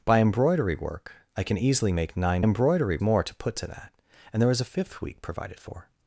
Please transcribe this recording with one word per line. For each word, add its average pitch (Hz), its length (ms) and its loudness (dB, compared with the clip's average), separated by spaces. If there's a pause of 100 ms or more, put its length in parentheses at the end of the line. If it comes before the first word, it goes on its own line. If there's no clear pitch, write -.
By 113 160 6
embroidery 110 560 2
work - 380 -10 (240)
I 101 60 -4
can 101 160 -2
easily 123 320 2
make 82 260 -2
nine 90 260 0
embroidery 110 600 2
more 104 220 2
to - 120 -8
put - 220 -6
to - 100 -8
that, - 240 -16 (400)
and 110 120 0
there 123 80 4
is 123 100 0
a 120 100 -6
fifth - 300 -6
week - 200 -10
provided - 380 -10
for. - 300 -16 (180)